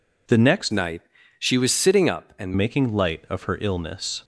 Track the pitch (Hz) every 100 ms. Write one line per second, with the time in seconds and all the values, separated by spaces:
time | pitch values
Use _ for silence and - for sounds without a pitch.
0 | _ _ _ 117 123 190 - 101 87 85
1 | _ _ _ _ - 127 123 - 185 196
2 | 156 82 _ - 95 95 107 147 127 104
3 | 90 80 _ 92 - 92 104 90 80 92
4 | - -